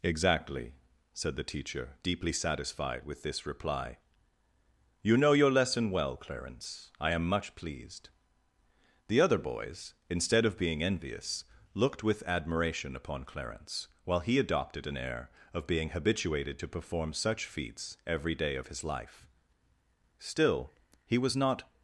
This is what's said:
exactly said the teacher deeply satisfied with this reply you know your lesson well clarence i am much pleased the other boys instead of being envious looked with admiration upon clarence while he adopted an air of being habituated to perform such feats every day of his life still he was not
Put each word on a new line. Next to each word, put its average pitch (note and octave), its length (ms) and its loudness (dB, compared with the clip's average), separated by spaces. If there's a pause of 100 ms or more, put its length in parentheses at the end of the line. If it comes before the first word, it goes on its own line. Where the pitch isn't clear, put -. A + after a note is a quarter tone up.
exactly D#2 680 2 (400)
said D2 220 -4
the C2 80 -6
teacher C2+ 600 -8
deeply F2 280 0
satisfied C#2+ 760 -4
with C#2+ 200 -10
this - 240 -6
reply C2+ 500 -6 (1040)
you A2 160 6
know D3 160 8
your C#3+ 180 8
lesson B2+ 400 4
well C#2+ 260 0
clarence - 760 -12 (100)
i D#2+ 120 0
am E2 140 2
much G2 280 0
pleased - 540 -12 (1000)
the A2+ 140 6
other D3 180 6
boys A#1+ 560 -8 (140)
instead A2+ 360 4
of G2+ 120 2
being E2 260 2
envious E2+ 600 -4 (280)
looked B2+ 300 0
with G#2+ 240 2
admiration E2 680 0
upon C2+ 300 -8
clarence - 640 -10 (180)
while F2 140 2
he A#2 180 2
adopted D2 480 0
an C#2+ 120 -4
air B1 340 -6 (220)
of E2+ 140 -4
being D#2+ 240 2
habituated D2+ 680 0
to D2+ 100 -8
perform D#2+ 460 -4
such A2 320 -2
feats - 600 -10
every D#2+ 300 -2
day D2 220 -2
of B1+ 100 -8
his C#2 160 -10
life C#2+ 440 -8 (960)
still E2 500 2 (340)
he A#2 120 4
was B2+ 180 0
not C3+ 320 0 (140)